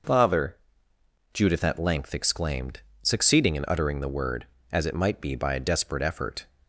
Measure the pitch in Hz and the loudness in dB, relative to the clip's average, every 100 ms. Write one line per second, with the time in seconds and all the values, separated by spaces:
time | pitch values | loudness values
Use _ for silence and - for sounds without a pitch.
0 | - 131 117 85 71 - _ _ _ _ | 2 4 4 4 0 -8 _ _ _ _
1 | _ _ _ - 101 82 82 - 85 78 | _ _ _ 2 2 4 0 0 0 -2
2 | 67 - - - 80 65 65 - - _ | -4 -2 -2 -2 -4 -4 -6 -12 -20 _
3 | - 117 - 156 110 76 - 85 76 71 | -2 2 4 4 2 -2 -2 0 0 -2
4 | 69 69 64 62 - _ _ 85 78 82 | -4 -4 -4 -6 -10 _ _ -2 0 0
5 | 95 - 73 65 69 67 67 85 - 71 | 0 0 -6 -4 -2 -2 0 -2 -2 -4
6 | 76 - 60 - - _ | -4 -4 -8 -8 -16 _